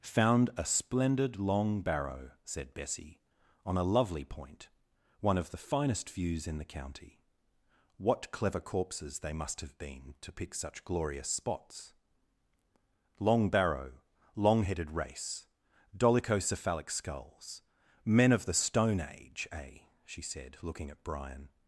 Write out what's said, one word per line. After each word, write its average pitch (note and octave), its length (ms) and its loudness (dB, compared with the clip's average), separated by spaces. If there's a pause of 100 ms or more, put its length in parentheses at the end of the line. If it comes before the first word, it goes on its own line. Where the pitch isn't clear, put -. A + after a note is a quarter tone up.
'Found A#2+ 560 4
a - 80 -4
splendid C3 720 0
long G2+ 440 2
barrow,' C2+ 480 -2 (120)
said C2 300 -10
Bessie, D2+ 480 -10 (440)
'on F#2 120 0
a F2+ 60 2
lovely F#2 420 2
point, - 440 -14 (500)
one G2+ 180 4
of F2 140 -2
the - 100 -10
finest C#3 480 0
views E2+ 380 -2
in D#2 100 -4
the D2+ 80 -8
county. - 560 -14 (760)
What - 340 0
clever F#2+ 280 0
corpses F2 600 -4
they D#2 120 -6
must D#2 300 -6
have D2 160 -14
been C2+ 440 -12
to - 100 -14
pick - 240 -10
such - 300 -10
glorious D2+ 440 -2
spots! - 640 -8 (1300)
Long G#2+ 320 6
barrow, D2 500 2 (340)
long G#2+ 280 6
headed F2+ 300 -2
race, - 560 -6 (500)
dolichocephalic G2+ 920 2
skulls, - 720 -10 (440)
men A#2+ 260 8
of A2+ 140 4
the F2+ 80 -2
stone A2 480 2
age, - 500 -12
eh?' C#2 280 -12 (260)
she - 160 -14
said, C2 420 -12
looking D#2+ 260 -6
at - 140 -16
Brian. C#2 460 -8 (180)